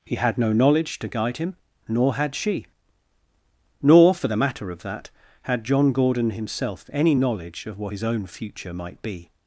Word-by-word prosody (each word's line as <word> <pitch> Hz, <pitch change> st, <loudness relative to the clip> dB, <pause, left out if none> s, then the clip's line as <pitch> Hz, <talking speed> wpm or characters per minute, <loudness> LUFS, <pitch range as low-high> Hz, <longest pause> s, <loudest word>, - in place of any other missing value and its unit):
He -, -, -4 dB
had -, -, 0 dB
no 115 Hz, -2 st, +1 dB
knowledge 145 Hz, +7 st, +3 dB
to -, -, -6 dB
guide 115 Hz, +1 st, -3 dB
him, 170 Hz, +3 st, -5 dB, 0.3 s
nor 125 Hz, +4 st, +1 dB
had 145 Hz, -1 st, -2 dB
she; 210 Hz, -3 st, -3 dB, 1.1 s
nor, 170 Hz, +5 st, +9 dB
for 175 Hz, -, -3 dB
the 110 Hz, -, -3 dB
matter 115 Hz, -7 st, -2 dB
of 85 Hz, -1 st, -11 dB
that, -, -, -9 dB, 0.3 s
had 125 Hz, -3 st, -3 dB
John 135 Hz, +1 st, +3 dB
Gordon 125 Hz, -3 st, +1 dB
himself 105 Hz, -2 st, -6 dB
any 150 Hz, +1 st, +3 dB
knowledge 110 Hz, -, -2 dB
of 105 Hz, -2 st, -9 dB
what 105 Hz, 0 st, -6 dB
his 105 Hz, +1 st, -8 dB
own 115 Hz, -3 st, -2 dB
future 95 Hz, -2 st, -10 dB
might 90 Hz, 0 st, -10 dB
be. 90 Hz, -7 st, -9 dB
115 Hz, 185 wpm, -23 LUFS, 105-140 Hz, 1.1 s, nor